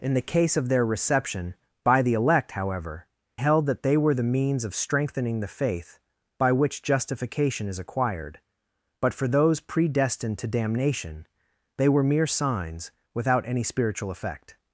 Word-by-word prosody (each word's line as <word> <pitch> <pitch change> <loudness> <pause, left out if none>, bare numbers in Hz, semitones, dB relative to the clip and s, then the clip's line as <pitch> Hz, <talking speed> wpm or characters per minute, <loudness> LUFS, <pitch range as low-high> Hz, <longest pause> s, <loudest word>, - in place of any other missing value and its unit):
In 135 +1 -1
the 125 - -1
case 170 -1 +2
of 125 - 0
their 125 -1 +3
reception 110 -5 -1 0.3
by 125 +2 +6
the 125 -2 +2
elect, 140 +7 +3
however, 90 -4 -6 0.3
held 150 +4 +3
that 135 - -2
they 140 +2 +3
were 150 -1 +4
the 125 - -1
means 135 +1 0
of 105 -4 -6
strengthening 130 -2 -1
the 100 - -6
faith 105 - -5 0.4
by 130 -1 +4
which 140 +2 +1
justification 135 -3 -1
is 95 -1 -6
acquired, 95 - -4 0.6
but - - +2
for 135 - -3
those 150 +4 +4
predestined 135 -10 0
to 120 - -5
damnation 115 - -2 0.5
they 135 +1 +4
were 140 -1 +4
mere 150 +3 +3
signs 95 - -2 0.2
without 125 +1 +1
any 120 0 -2
spiritual 105 -5 -2
effect. - - -9
125 Hz, 160 wpm, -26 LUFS, 110-140 Hz, 0.6 s, by